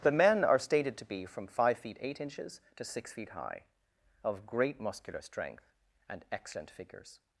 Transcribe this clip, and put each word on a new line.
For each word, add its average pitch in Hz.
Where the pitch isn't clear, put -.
The 147
men 190
are 135
stated 139
to -
be 95
from 95
five 120
feet 107
eight 139
inches 147
to -
six -
feet 110
high, 58
of 104
great 127
muscular 92
strength -
and -
excellent -
figures. -